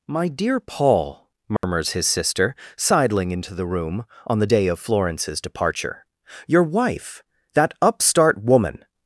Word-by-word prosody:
"My 165 +3 -2
dear 215 - -2
Paul!" 130 - 0 0.2
murmurs 85 -4 -2
his - - 0
sister, - - +1 0.2
sidling 95 -3 +2
into 90 +2 -7
the 90 0 -6
room, 90 +5 -5 0.2
on 115 -3 0
the 105 - +1
day 100 -1 +3
of 85 -1 -2
Florence's 95 -6 -2
departure, - - -5 0.4
"your 170 +3 +5
wife! 220 +10 -3 0.3
that - - +3
upstart 165 - +5
woman! 120 0 +2
105 Hz, 140 wpm, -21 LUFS, -, 0.4 s, your